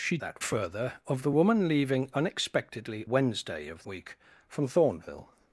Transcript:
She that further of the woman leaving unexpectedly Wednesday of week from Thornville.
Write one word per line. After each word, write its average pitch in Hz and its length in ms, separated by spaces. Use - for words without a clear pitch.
She 175 140
that - 260
further 107 520
of 131 160
the 143 100
woman 185 380
leaving 135 460
unexpectedly 117 960
Wednesday 107 600
of 82 180
week 95 320
from 147 180
Thornville. 95 640